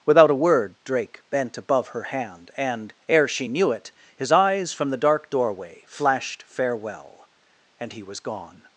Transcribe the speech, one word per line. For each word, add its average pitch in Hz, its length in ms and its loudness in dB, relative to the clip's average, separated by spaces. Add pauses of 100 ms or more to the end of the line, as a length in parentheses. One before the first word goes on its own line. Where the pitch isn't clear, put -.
Without 151 280 8
a 143 40 2
word 135 480 2
Drake 123 460 -4
bent 131 300 -4
above 123 300 0
her 113 140 -8
hand 98 540 -10
and, 120 340 -6 (160)
ere 156 180 4
she 131 220 -6
knew 143 260 0
it, - 200 -8 (260)
His 131 120 -6
eyes 190 440 2
from 143 160 -4
the 131 80 -4
dark 147 320 0
doorway 98 580 -4
flashed - 580 -2
farewell 107 840 -8 (500)
And 117 140 -10
he 110 100 -14
was 98 160 -14
gone. 87 440 -12 (140)